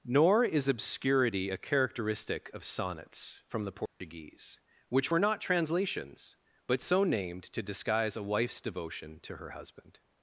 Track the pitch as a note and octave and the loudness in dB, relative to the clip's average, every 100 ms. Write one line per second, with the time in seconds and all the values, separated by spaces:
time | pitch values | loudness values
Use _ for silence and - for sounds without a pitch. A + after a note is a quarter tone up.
0 | B2 C3 E3 G#3+ A#3+ D#3 C3+ A#2+ - - | 4 6 8 6 4 4 2 2 -2 0
1 | C3 C3+ B2 F#2+ F#2+ F#2+ - C#3+ C3 - | 2 4 4 2 -2 -4 0 2 2 0
2 | G#2+ G#2+ - E2 - - - - F#2+ E2 | -2 -2 -2 -6 -6 -8 -4 -2 -2 -4
3 | - - - - _ A2+ G2+ - A2 _ | -8 -8 -8 -10 _ -4 -4 -4 -8 _
4 | E2+ E2 D2+ - - - _ _ _ B2+ | -12 -12 -14 -12 -14 -14 _ _ _ 0
5 | - E3 G#3 G#3+ - F3+ D3+ F3 G3 - | 2 2 2 0 0 0 2 0 -2 -4
6 | C#2 - - - _ _ - C3 - F#3 | -8 -10 -12 -12 _ _ -2 0 2 2
7 | G3 A2+ F2+ F2+ - - G#2 G2 - A2 | 4 2 0 -6 -8 -6 -4 -4 0 0
8 | A2 A2 G2+ G#2 A#2+ - A2+ F2+ E2 - | 0 -2 0 0 0 -2 -6 -4 -6 -8
9 | D#2 D#2 - - E2 - D#2 - F2 - | -10 -14 -12 -10 -10 -10 -12 -16 -20 -20
10 | _ _ | _ _